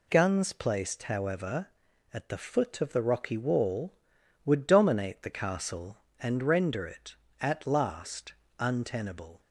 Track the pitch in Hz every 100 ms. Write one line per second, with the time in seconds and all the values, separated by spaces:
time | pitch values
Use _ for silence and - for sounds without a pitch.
0 | _ 170 185 196 185 - 123 101 95 -
1 | - 104 98 95 95 135 190 _ _ _
2 | _ 117 _ 101 - - - - 147 123
3 | 113 120 - 113 127 160 101 95 175 _
4 | _ _ _ _ - 147 135 190 208 110
5 | 98 - 104 - 98 92 - 85 90 104
6 | _ _ 120 123 131 175 175 117 82 -
7 | - - _ _ 135 151 135 139 98 85
8 | - - - - _ - 120 123 117 117
9 | 101 87 82 87 _